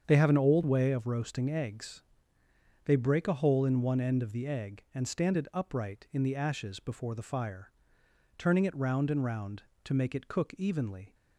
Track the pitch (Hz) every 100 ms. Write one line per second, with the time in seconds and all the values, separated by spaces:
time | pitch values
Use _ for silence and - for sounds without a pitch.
0 | - 147 151 147 135 160 160 131 131 131
1 | 117 120 117 - 127 160 123 107 - -
2 | _ _ _ _ _ _ _ _ - 139
3 | 123 151 185 143 151 135 135 127 123 127
4 | 127 127 113 117 131 139 101 101 _ 131
5 | 127 - 175 185 139 180 - 127 104 101
6 | - 139 131 135 147 139 104 95 - 120
7 | 123 113 - 131 113 92 95 _ _ _
8 | _ _ _ - 175 180 190 139 131 131
9 | 143 147 127 110 101 104 _ _ - 135
10 | 127 131 - - 156 - 196 160 113 95
11 | 98 _ _